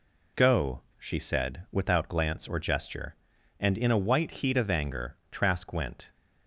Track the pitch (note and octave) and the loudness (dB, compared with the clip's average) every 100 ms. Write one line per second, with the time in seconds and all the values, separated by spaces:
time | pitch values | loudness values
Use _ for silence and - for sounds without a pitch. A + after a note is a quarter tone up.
0 | _ _ _ - C3 A2+ C#2+ B1 _ _ | _ _ _ 4 6 6 2 -4 _ _
1 | - D#2+ - C#2+ C2 D2+ - G2 F#2 F2 | -6 -4 0 0 -2 -6 -4 -2 2 0
2 | - E2+ D#2+ D#2+ - E2+ - D2+ - - | 2 0 0 -2 -4 -4 0 -2 -2 -8
3 | C#2 - _ _ _ _ G2+ G2 A#2+ A2 | -10 -14 _ _ _ _ 0 2 2 2
4 | F#2+ C3+ D#3+ - C3 B2 G2+ E2+ C#2+ C2 | 2 0 0 -2 0 0 0 0 0 -4
5 | A#1+ - _ - G2 F2+ - E2+ B1+ - | -8 -12 _ 0 0 0 -2 -4 -4 -6
6 | - _ _ _ | -20 _ _ _